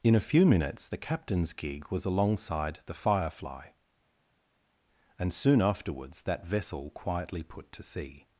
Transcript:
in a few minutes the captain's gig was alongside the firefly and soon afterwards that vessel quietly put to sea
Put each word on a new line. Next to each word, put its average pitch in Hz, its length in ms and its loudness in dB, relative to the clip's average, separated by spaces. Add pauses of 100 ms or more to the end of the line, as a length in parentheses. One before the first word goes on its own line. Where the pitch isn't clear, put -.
in 113 120 8
a 107 120 2
few 180 200 6
minutes 87 420 2
the - 100 -6
captain's 90 560 -2
gig 73 380 -8
was 90 140 -4
alongside 92 800 0
the 92 80 -10
firefly 80 760 -4 (1500)
and 90 120 0
soon 139 300 4
afterwards 71 640 -2
that 90 240 -4
vessel 82 420 -4
quietly 87 540 -6
put - 300 -16
to - 100 -16
sea 71 440 -10 (120)